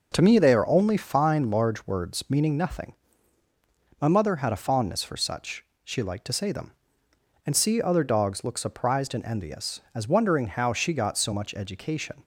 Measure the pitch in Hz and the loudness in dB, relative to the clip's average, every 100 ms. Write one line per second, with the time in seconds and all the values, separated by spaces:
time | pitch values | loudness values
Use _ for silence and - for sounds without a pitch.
0 | _ - 180 226 147 117 - 165 214 208 | _ 4 6 8 8 6 4 4 4 0
1 | - 139 156 156 120 104 113 110 - 95 | 0 2 2 2 2 2 2 -2 -4 -4
2 | 87 - - 139 156 147 180 - - _ | -4 -8 -2 0 0 0 -4 -6 -12 _
3 | _ _ _ _ _ _ _ _ _ _ | _ _ _ _ _ _ _ _ _ _
4 | 147 190 214 165 131 110 - 135 104 - | 2 2 2 0 -2 -2 0 0 0 -4
5 | - - - - - - _ _ - - | -10 -4 -4 -4 -10 -14 _ _ -8 -6
6 | 98 90 - - 202 147 80 _ _ _ | -6 -6 -6 -4 -4 -6 -10 _ _ _
7 | _ _ _ _ - 147 220 226 - 175 | _ _ _ _ -4 0 0 0 2 0
8 | 135 107 101 98 123 - 110 - 123 135 | 2 2 2 -2 -8 -6 -8 -4 -2 0
9 | 135 113 - 113 80 - - - _ 127 | -2 -6 -4 -6 -6 -10 -10 -12 _ -8
10 | 107 196 220 156 110 - 123 117 - 151 | 0 2 4 2 0 -2 -2 0 -2 0
11 | 104 - - 104 104 - 95 92 - 156 | -2 -2 -2 -4 -6 -8 -10 -8 -6 -6
12 | - - | -8 -12